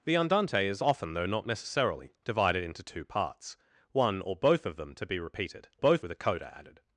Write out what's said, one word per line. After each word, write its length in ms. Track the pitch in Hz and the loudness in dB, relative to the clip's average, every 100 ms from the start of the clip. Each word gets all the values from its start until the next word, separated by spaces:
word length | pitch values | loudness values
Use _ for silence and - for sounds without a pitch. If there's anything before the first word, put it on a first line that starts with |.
The 120 | - | 0
Andante 520 | 170 165 196 196 101 98 | 0 4 2 2 2 0
is 140 | 98 | 0
often, 320 | 127 139 82 | 0 0 -2
though 140 | 82 90 | -2 -2
not 180 | 107 | -2
necessarily, 680 | - 107 - 143 120 71 67 _ | -2 -6 -4 0 0 -2 -10 _
divided 400 | - 110 95 90 | -4 4 4 4
into 180 | 85 - | -2 -8
two 240 | - 87 | -10 -10
parts, 500 | - 104 85 - - - _ _ _ | -4 -2 -2 -6 -18 -18 _ _ _
one 300 | 135 117 95 | 2 2 2
or 140 | 90 | -4
both 300 | 92 139 165 | 2 4 4
of 100 | - | 0
them 200 | 82 73 | -8 -12
to 100 | 71 | -10
be 140 | 95 92 | -6 -6
repeated, 480 | 82 - 90 - - _ | -6 -6 -6 -8 -20 _
both 300 | 139 170 | 2 2
with 100 | 85 | 0
a 60 | 85 | -2
coda 360 | 113 87 71 71 | 0 -2 -6 -16
added. 240 | 71 80 _ | -20 -20 _